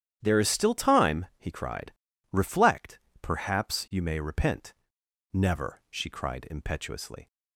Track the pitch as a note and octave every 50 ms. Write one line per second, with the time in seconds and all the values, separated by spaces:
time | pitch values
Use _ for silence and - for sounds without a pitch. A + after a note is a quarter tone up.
0 | _ _ _ _ - G#2+ G#2+ G#2+ G#2 - - - - G#3+ A#3 - - C#4 C#4 B3+
1 | C3 D#2+ D#2 E2 F#2 - _ _ - F2 - - - B1+ A1 G1+ - - _ _
2 | _ _ _ _ _ _ - F#2 F#2+ - - F3 A3+ A3+ - - - - - _
3 | _ _ _ - - - E2+ - - - F#2+ G2 G#2+ - - - - _ G2 F#2
4 | F2 E2 D#2 D#2 D2+ D2+ - - - D#3 F#2 - - - _ _ _ _ _ _
5 | _ _ _ _ _ _ - F#2+ F#2+ F#2 F2 C#2+ C2+ G1+ - _ _ _ - -
6 | - - - - - C#2 B1+ C2 - - D#2 D2 - - D#2 D2 - - - -
7 | - - - - - _ _ _ _ _ _